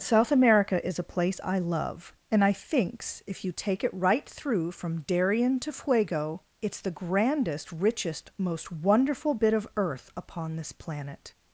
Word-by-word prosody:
South 225 +6 +4
America 215 -9 +6
is 180 -1 -3
a 175 - -2
place 180 +1 -1
I 190 +1 0
love, 170 -1 -3 0.2
and 215 -2 +5
I 200 0 +6
thinks, 235 - -2
if 195 -1 -8
you 185 - -1
take 190 +2 -3
it - - 0
right 190 +8 +2
through 190 - -2
from 165 -2 -5
Darien 200 - +2
to 305 +4 -5
Fuego, 185 - 0 0.2
it's 210 -2 -5
the 195 - -3
grandest, 185 - 0
richest, 180 -2 -1
most 180 -3 -4
wonderful 245 - +2
bit 220 -1 +3
of 220 0 0
earth 175 -11 -2
upon 165 -2 -7
this 160 -2 -7
planet. 145 -3 -10
190 Hz, 165 wpm, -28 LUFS, 170-220 Hz, 0.2 s, America